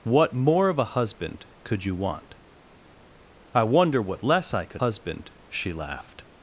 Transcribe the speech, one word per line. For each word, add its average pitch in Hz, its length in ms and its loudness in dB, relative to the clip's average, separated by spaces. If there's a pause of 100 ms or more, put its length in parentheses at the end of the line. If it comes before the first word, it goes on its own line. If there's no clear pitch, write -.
"What 139 300 4
more 160 360 4
of 160 100 0
a 120 160 -2
husband 101 500 -4 (180)
could 98 220 -4
you 98 80 -2
want?" 92 400 -6 (1200)
"I 123 80 4
wonder 135 400 4
what 95 220 -6
less 160 280 0
I 92 140 -2
could - 160 -8
husband," 85 500 -4 (180)
she - 240 -6
laughed. 73 500 -10 (200)